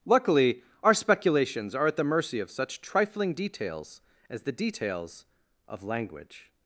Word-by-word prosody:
Luckily, 135 - +4 0.2
our 220 +2 +9
speculations 150 - +2
are 150 - +2
at 155 - +1
the 160 - 0
mercy 155 +2 0
of - - -7
such 130 -1 -6
trifling 205 -2 0
details 165 - -7 0.3
as - - -10
the 140 - -3
details 100 - -5 0.4
of 105 -2 -13
language. 110 0 -8
150 Hz, 145 wpm, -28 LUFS, -, 0.4 s, our